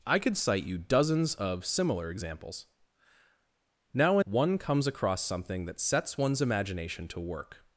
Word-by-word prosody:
I 185 - +4
could 205 0 0
cite 95 - +2
you 90 0 -6
dozens 155 - +2
of 90 -3 -4
similar 160 - +1
examples. 85 -3 -9 1.3
Now 175 +9 +5
one 155 +11 +1
comes 145 -4 +1
across 95 -9 0
something 90 -1 -3
that - - -11
sets - - +2
one's 135 0 +1
imagination 95 -9 -2
to 90 - -9
work 85 -1 -10
100 Hz, 145 wpm, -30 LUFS, 90-150 Hz, 1.3 s, Now